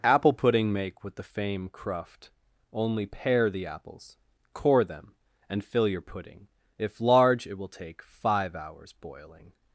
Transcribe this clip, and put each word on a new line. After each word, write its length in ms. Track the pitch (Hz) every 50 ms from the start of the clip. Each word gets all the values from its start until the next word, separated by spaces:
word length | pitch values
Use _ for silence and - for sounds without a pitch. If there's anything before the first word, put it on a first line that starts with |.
| 107
Apple 300 | 120 131 143 - 151 127
pudding 400 | - - 123 117 113 110 107 101
make 300 | 98 98 95 - _ -
with 120 | 98 -
the 80 | - 101
fame 460 | - _ 107 104 101 98 95 92 92
cruft, 640 | - - - 107 92 85 80 - - _ - - _ _ _ _ _ _ _ _ -
only 320 | 110 110 113 110 107 104
pare 460 | 101 - - - 135 127 120 117 107
the 160 | 92 95 92
apples, 500 | 82 76 78 _ - - - - - - _ _ _ _ _ _ _ _
core 320 | - - 147 135 127 110
them, 260 | 85 80 - - - _ _ _ _ _ _ _ _
and 160 | 101 101 -
fill 240 | - - 120 110 104
your 140 | 95 87
pudding; 460 | - - - 95 87 - - - 98 _ _ _ _ _ _ -
if 220 | 110 110 - -
large, 460 | 117 120 123 127 127 127 123 120 -
it 100 | 82 98
will 140 | 95 98 92
take 320 | - - 92 82 82 -
five 520 | - - - - - 110 104 101 95 90 82
hours 380 | 82 76 78 78 78 78 -
boiling. 640 | - _ - 80 67 69 76 78 80 80 - - _ _ _ _